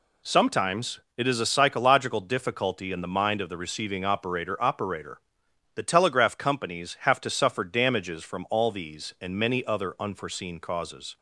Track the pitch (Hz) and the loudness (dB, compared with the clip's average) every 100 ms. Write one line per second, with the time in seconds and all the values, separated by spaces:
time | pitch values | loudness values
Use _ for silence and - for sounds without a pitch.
0 | _ _ - 170 247 - 95 101 123 - | _ _ 4 4 6 2 0 -2 -6 -10
1 | _ - 127 120 113 - 139 123 123 135 | _ -2 0 2 2 4 4 6 6 6
2 | 127 110 92 127 - - 98 92 92 90 | 4 -4 -2 -2 -2 -2 -2 -2 -6 -4
3 | 87 95 104 104 87 87 87 - 107 95 | -2 0 2 0 -4 -6 -6 -6 -4 -2
4 | 98 101 92 87 87 - 127 - 101 82 | 0 0 0 -4 -4 0 0 0 -4 -4
5 | 71 - _ _ _ _ _ - - 165 | -8 -18 _ _ _ _ _ -8 2 4
6 | 180 127 110 - 143 143 90 87 85 - | 6 4 2 2 -2 -2 -4 -8 -10 -2
7 | - 131 110 - 131 - 92 117 127 117 | 2 2 0 2 2 2 -2 2 2 2
8 | 90 82 - 92 - 110 117 101 78 76 | -2 -8 -8 -8 -2 0 0 -2 -10 -12
9 | - - 92 95 117 127 120 107 92 - | -14 -10 -6 -2 0 0 0 -2 -2 -4
10 | 104 98 90 - 92 82 - 87 82 67 | -6 -6 -10 -8 -8 -10 -6 -4 -6 -10
11 | 67 - | -16 -16